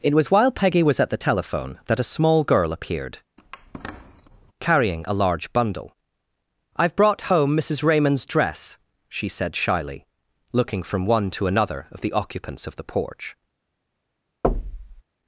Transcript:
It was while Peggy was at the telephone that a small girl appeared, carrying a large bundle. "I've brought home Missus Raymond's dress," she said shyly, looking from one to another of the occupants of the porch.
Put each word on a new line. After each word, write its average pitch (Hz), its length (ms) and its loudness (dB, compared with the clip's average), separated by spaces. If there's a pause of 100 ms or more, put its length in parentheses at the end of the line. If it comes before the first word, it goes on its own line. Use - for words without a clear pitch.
It 143 120 2
was 156 160 4
while 226 200 6
Peggy 175 300 2
was 151 180 4
at 131 120 2
the - 120 -4
telephone 85 560 -2 (100)
that 113 120 0
a 123 60 0
small 160 400 2
girl 90 260 4
appeared, 76 480 -6 (1400)
carrying 107 440 2
a 98 120 -4
large 90 360 0
bundle. 107 440 -2 (800)
"I've 170 180 0
brought 208 380 2
home 147 240 4
Missus 156 280 -2
Raymond's 147 440 2
dress," - 520 -2 (300)
she - 220 -6
said 85 260 -2
shyly, 73 480 -2 (480)
looking 120 300 0
from 92 240 -2
one 107 240 2
to 98 160 -2
another 92 460 0
of - 100 -12
the 110 100 -2
occupants - 540 -6
of - 100 -10
the 78 80 -12
porch. - 540 -6 (1900)